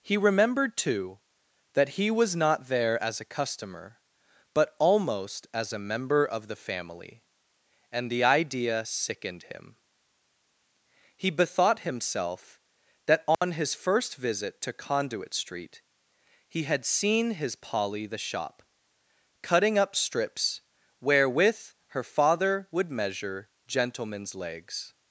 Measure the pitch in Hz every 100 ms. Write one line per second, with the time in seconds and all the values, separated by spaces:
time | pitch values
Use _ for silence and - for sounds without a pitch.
0 | - 202 202 196 226 254 269 - 170 107
1 | 92 98 _ _ _ _ _ - 139 -
2 | 208 220 226 170 156 156 127 127 117 113
3 | 113 107 113 - 139 - 101 85 92 120
4 | _ _ _ _ _ 151 151 _ 160 208
5 | 165 104 98 - - 113 110 107 101 113
6 | 131 147 147 113 104 104 - 92 87 85
7 | 90 120 _ _ _ _ _ _ _ 120
8 | 123 120 123 143 160 131 120 113 113 -
9 | - 110 98 90 - 50 50 _ _ _
10 | _ _ _ _ _ _ _ _ _ _
11 | _ _ 190 151 170 - 185 220 170 123
12 | - 107 87 90 - _ _ _ _ _
13 | - 156 - 160 180 165 151 - 180 208
14 | - - 123 101 101 - - - - 143
15 | 143 113 - - - 87 87 - _ _
16 | _ _ _ _ _ 165 143 143 131 -
17 | 202 220 233 180 139 - - 110 101 104
18 | 107 107 - 95 78 _ _ _ _ _
19 | _ _ _ _ - 175 208 208 196 -
20 | - 123 110 - - - _ _ _ _
21 | 127 143 135 127 202 226 - _ _ 139
22 | 117 - 147 170 190 196 190 165 180 123
23 | 101 95 101 95 107 _ _ 131 123 127
24 | 110 104 101 95 87 82 85 - - _
25 | _